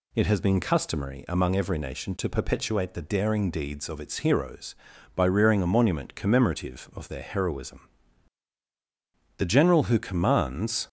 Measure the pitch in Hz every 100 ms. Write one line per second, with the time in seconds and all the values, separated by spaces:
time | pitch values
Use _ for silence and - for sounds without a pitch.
0 | _ - 90 101 98 95 - 170 - 76
1 | 69 69 - 90 90 95 92 80 71 -
2 | - 92 104 - - 123 - 107 92 -
3 | 76 101 107 107 98 80 71 73 - 76
4 | 73 - 156 113 65 - - - - -
5 | - - 92 98 110 107 87 110 117 78
6 | 65 - 98 123 107 78 67 64 - -
7 | - 69 65 101 92 69 65 64 - _
8 | _ _ _ _ _ _ _ _ _ _
9 | _ _ _ - 90 117 175 170 98 117
10 | - 90 101 135 69 67 113 - -